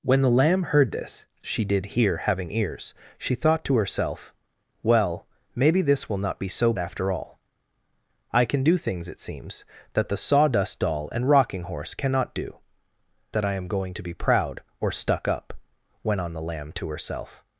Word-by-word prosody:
When 135 +1 +4
the 130 -2 +4
Lamb 155 +10 +5
heard 145 - +4
this, - - -6 0.2
she - - 0
did 100 +1 -2
hear, 115 -5 +4
having 95 -5 -1
ears, 110 -2 -3 0.2
she - - -1
thought 155 +6 +2
to 135 - +2
herself: 105 -3 -1 0.5
"Well, 110 -7 +3 0.3
maybe 155 +9 +4
this 140 -5 +2
will 100 - -1
not 95 0 -2
be 95 - -4
so 115 +4 +3
after 90 +2 -2
all. 90 - -6 0.9
I 120 +1 +6
can 135 +3 0
do 165 +6 +5
things, 90 - -4
it - - -10
seems, - - -4 0.3
that - - +1
the 100 - -1
Sawdust 140 -9 +3
Doll 75 -2 -1
and 125 +4 0
Rocking 130 -10 +5
Horse 90 0 -5
cannot 130 -2 0
do. - - -6 0.7
That 105 -2 0
I 100 - 0
am 95 -2 -5
going 95 -2 -2
to 100 - -7
be 85 -1 -6
proud, - - +1 0.2
or - - +1
stuck - - 0
up," - - -2 0.5
went 105 -3 0
on 85 -2 -4
the 80 0 -6
Lamb 80 -2 -7
to - - -5
herself. 75 - -4
105 Hz, 185 wpm, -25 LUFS, 90-135 Hz, 0.9 s, I